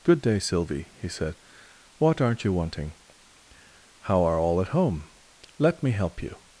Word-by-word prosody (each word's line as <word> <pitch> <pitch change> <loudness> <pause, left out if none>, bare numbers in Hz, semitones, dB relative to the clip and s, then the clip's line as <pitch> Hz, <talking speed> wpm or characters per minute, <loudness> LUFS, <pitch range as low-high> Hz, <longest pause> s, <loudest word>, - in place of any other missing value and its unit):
'Good 175 -2 +6
day, 110 -6 +2
Sylvie,' 85 -6 -2
he - - -7
said; 80 -1 -5 0.6
'what 160 0 +4
aren't 120 -3 +1
you 105 - +2
wanting? 80 -3 -4 1.1
How 95 -2 +3
are 80 -1 +2
all 85 +2 +2
at 95 - -1
home? 145 - 0 0.5
Let 160 +2 +3
me 135 - +3
help 100 -7 -3
you!' - - -11
95 Hz, 165 wpm, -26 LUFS, -, 1.1 s, Good